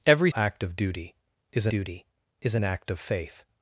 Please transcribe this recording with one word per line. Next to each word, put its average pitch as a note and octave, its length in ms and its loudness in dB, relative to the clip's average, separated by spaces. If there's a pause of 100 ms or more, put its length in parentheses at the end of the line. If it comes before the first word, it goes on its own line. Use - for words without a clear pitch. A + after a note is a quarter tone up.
Every D#3+ 300 6
act G#2 300 -2
of F2 100 -6
duty F#2 400 -4 (380)
is A2+ 160 0
duty F#2+ 380 -4 (360)
is A2+ 160 -2
an G#2 80 2
act F#2 260 -4
of F2+ 80 -4
faith. - 480 -6 (180)